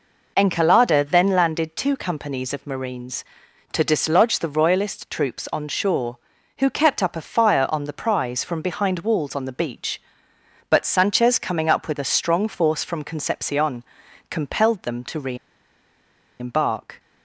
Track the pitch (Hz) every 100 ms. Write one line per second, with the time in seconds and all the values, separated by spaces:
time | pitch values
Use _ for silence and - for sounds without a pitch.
0 | _ _ _ - 202 - 160 202 240 147
1 | 147 175 190 185 170 160 160 - 277 269
2 | - 156 143 131 127 139 143 135 127 127
3 | 123 - - - _ _ _ - 147 151
4 | - 165 226 - 160 147 160 185 202 -
5 | - - 139 - - 156 147 - 202 156
6 | 120 127 _ _ _ - 269 - 302 -
7 | 185 165 - - 226 151 135 151 147 -
8 | 226 190 123 123 - 165 165 - 196 180
9 | 190 208 143 143 131 127 160 - - -
10 | _ _ _ _ _ _ _ - - -
11 | 196 - 233 247 - 170 160 127 - 143
12 | 135 - - 170 214 - 160 156 - 160
13 | 151 160 - - - 143 151 120 - -
14 | - - _ - 143 - 220 220 - 120
15 | 123 156 131 123 _ _ _ _ _ _
16 | _ _ _ - 123 156 135 110 - -
17 | _ _